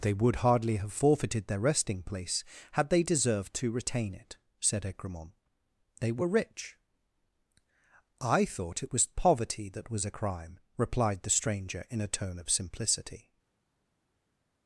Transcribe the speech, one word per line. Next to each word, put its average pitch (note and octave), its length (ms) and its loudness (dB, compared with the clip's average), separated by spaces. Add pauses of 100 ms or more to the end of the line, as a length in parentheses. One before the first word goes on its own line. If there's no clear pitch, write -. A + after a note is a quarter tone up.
"They G#2 120 2
would A2+ 240 4
hardly A2+ 400 4
have G2+ 160 -4
forfeited C3 540 2
their G2+ 120 -2
resting G#2+ 440 0
place F#2 400 -4 (300)
had D3 160 2
they E3+ 140 6
deserved B2 520 2
to A#2+ 160 0
retain A2+ 420 -2
it," - 240 -16 (220)
said G2+ 240 2
Egremont. F2+ 500 -8 (680)
"They A#2 120 0
were B2+ 160 0
rich. - 500 -2 (1400)
I C#3 260 2
thought - 380 -6
it - 120 -8
was B2 140 2
poverty A2+ 640 2
that - 220 -12
was G2+ 140 -2
a G#2 60 -4
crime," E2+ 500 -4 (180)
replied G#2+ 460 2
the - 140 0
stranger F#2+ 520 -2
in A2+ 120 -2
a G#2 120 -2
tone F2+ 260 -6
of E2 100 -12
simplicity. - 840 -4 (1300)